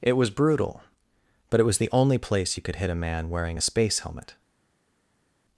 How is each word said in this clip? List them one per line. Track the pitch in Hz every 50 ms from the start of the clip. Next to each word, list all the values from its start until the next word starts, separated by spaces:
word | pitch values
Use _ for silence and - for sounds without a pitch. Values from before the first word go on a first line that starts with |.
It | - 120 127
was | 131 123 107
brutal, | 101 - 147 156 156 - 95 - - - - _ _ _ _ _ _ _ _ _ _ _ _ _
but | - 113
it | 113
was | 117 101
the | - 113 -
only | - 127 131 139 131
place | 120 - - 107 98 92 - -
you | -
could | - - 85
hit | - 98 90
a | 87
man | 85 85 82 82 82 80 80
wearing | 85 87 85 82 82
a | 80
space | - - - 113 113 104 - -
helmet. | - 82 80 65 - - - _ _ _ _ _ _ _ _ _ _ _ _ _ _ _ _ _ _ _ _ _ _ _ _